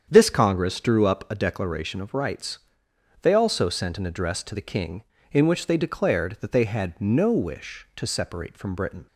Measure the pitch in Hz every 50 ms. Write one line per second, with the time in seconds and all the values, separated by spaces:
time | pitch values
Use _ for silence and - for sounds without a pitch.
0 | _ _ 147 214 220 - - - 113 101 95 90 90 92 - - - 123 117 110
1 | 107 95 95 - - _ - 98 104 90 - - 104 90 82 76 80 - - 98
2 | 95 107 - 135 143 120 - - - - - - _ _ _ _ _ _ _ _
3 | _ _ _ _ - 160 196 220 233 220 - - 104 87 - - - 90 82 -
4 | 95 87 82 - 90 82 90 - - - 107 107 - - - 113 87 82 85 101
5 | _ _ _ _ _ _ - 143 151 160 175 - - - 170 165 170 165 - -
6 | 208 175 110 87 82 92 101 - - - - 127 117 95 107 113 95 90 82 -
7 | 101 101 113 147 202 226 233 165 98 82 65 - - - - - - _ _ -
8 | - - - - 92 - - 87 80 - - - - 101 92 90 95 - - 92
9 | - _ _